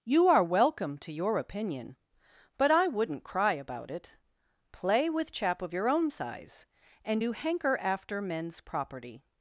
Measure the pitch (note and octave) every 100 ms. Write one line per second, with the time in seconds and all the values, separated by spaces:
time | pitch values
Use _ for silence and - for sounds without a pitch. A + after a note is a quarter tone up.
0 | - D4+ F4+ C#4 E3+ F3+ C4+ - D#3+ D3
1 | - D3+ F#3+ G3+ B2 G3+ G#3+ C3+ A2+ C3
2 | _ _ _ _ _ - C#4+ D#4 F#4 G#3+
3 | A3 C#3+ - F3+ G#3 D3+ C3+ A#2+ A#2+ E3
4 | - _ _ _ _ _ _ - F3+ A3
5 | E4 D#4+ D#4+ - G3 F3+ F3+ F3+ A3 D4+
6 | D#4+ - A#2+ A2+ - - - _ _ _
7 | - A3 A#3 A3+ D#4+ E4+ C#4 C4 F#3+ F#3+
8 | - G3+ G3 D#3+ E3+ - - D#3 C3+ C3
9 | A#2+ A#2+ _ _